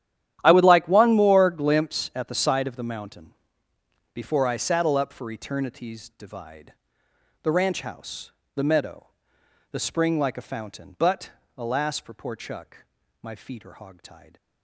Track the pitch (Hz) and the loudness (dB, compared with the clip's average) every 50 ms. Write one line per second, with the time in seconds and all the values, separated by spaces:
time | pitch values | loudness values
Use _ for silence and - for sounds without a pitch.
0 | _ _ _ _ _ _ _ _ - 151 180 185 175 185 175 170 - 165 185 208 | _ _ _ _ _ _ _ _ 6 6 8 8 8 8 6 6 4 4 4 6
1 | 233 233 226 214 208 202 196 190 185 180 170 156 143 147 151 151 160 156 - - | 6 6 4 4 4 6 6 6 4 4 0 0 0 2 2 2 0 -2 -8 -10
2 | - - _ 131 120 _ 160 - - 151 135 135 135 135 120 127 120 117 117 107 | -12 -8 _ -8 -8 _ -6 -2 -2 0 0 0 -2 -4 -6 -8 -8 -8 -8 -8
3 | 104 98 - 90 82 82 _ _ _ _ _ _ _ _ _ _ _ _ _ _ | -10 -14 -16 -20 -20 -20 _ _ _ _ _ _ _ _ _ _ _ _ _ _
4 | _ _ _ 120 113 - 160 143 135 123 120 117 - - 175 170 170 160 143 139 | _ _ _ -14 -6 -2 0 0 0 0 -2 -4 -2 -2 -2 0 2 0 0 0
5 | 139 _ - - 127 113 113 110 - - 139 139 135 127 _ - 123 113 113 110 | -2 _ -8 -12 -10 -10 -10 -12 -10 -6 -4 -4 -4 -4 _ -10 -12 -12 -12 -14
6 | - - _ _ 107 95 107 95 82 78 80 78 76 - _ _ _ _ _ _ | -16 -20 _ _ -18 -14 -14 -14 -14 -14 -18 -20 -20 -20 _ _ _ _ _ _
7 | _ _ _ _ _ _ _ _ _ 160 156 180 190 190 180 - - 120 85 - | _ _ _ _ _ _ _ _ _ 0 0 2 0 0 -2 -6 -8 -12 -12 -12
8 | - - - - - - _ _ _ _ _ 139 139 147 156 151 120 92 85 82 | -16 -16 -16 -16 -16 -20 _ _ _ _ _ -4 0 2 2 2 0 -2 -14 -16
9 | _ _ _ _ _ _ _ _ _ _ _ _ _ _ - 127 - - - 165 | _ _ _ _ _ _ _ _ _ _ _ _ _ _ -8 -6 -6 -4 -2 0
10 | 160 165 165 151 143 131 - - - - 135 113 110 104 - - 85 82 82 _ | 0 0 0 0 -2 -2 -4 -8 -12 -10 -10 -10 -10 -12 -16 -18 -20 -20 -4 _
11 | 165 175 190 190 - - - _ _ _ _ - 120 117 123 139 151 151 147 - | 0 0 0 -2 -10 -20 -20 _ _ _ _ -10 -6 -4 -2 -2 -2 -4 -6 -8
12 | _ - 113 - - 131 113 - - - 123 90 82 _ - - _ _ _ _ | _ -14 -20 -10 -10 -10 -10 -8 -10 -12 -12 -12 -12 _ -20 -20 _ _ _ _
13 | _ _ _ _ - 113 113 - - - 127 110 - 92 85 - 104 95 92 87 | _ _ _ _ -14 -14 -14 -14 -12 -14 -14 -14 -14 -20 -20 -18 -20 -20 -20 _
14 | _ - 80 80 80 80 82 _ _ _ _ _ | _ -20 -20 -20 -20 -20 _ _ _ _ _ _